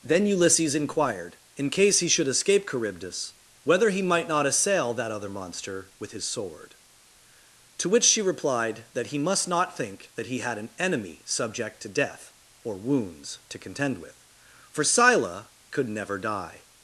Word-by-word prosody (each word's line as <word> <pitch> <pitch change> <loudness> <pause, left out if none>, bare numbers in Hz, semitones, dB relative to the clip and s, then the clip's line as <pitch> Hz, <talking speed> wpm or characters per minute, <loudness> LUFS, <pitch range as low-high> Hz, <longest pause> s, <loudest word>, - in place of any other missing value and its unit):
Then 170 +6 +3
Ulysses 170 -6 +5
inquired, 145 - -2 0.2
in 140 0 -2
case 200 +4 +5
he 175 - 0
should 165 -2 +4
escape 200 +9 +3
Charybdis, 90 - -6 0.3
whether 220 +4 +4
he 195 0 -2
might 170 -3 +1
not 150 -2 +2
assail 140 -3 +3
that 115 -2 -5
other 105 -1 -8
monster 95 0 -10
with - - -12
his - - -10
sword; - - -7 1.0
to 175 - -2
which 240 +2 +5
she 235 -3 +8
replied 115 - -2
that 120 - -5
he 145 - -5
must 190 +6 +1
not 180 0 -1
think 95 0 -10
that 115 - -8
he 130 0 -5
had 120 -2 -5
an 110 +2 -11
enemy 120 - -3
subject - - -4
to - - -11
death, - - -3 0.3
or - - -8
wounds, 100 - -4
to - - -10
contend 130 +7 -5
with, - - -19 0.5
for 150 -1 -1
Scylla 240 - +5 0.2
could 135 -6 -3
never 100 -2 -6
die. - - -7
140 Hz, 170 wpm, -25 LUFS, -, 1.0 s, she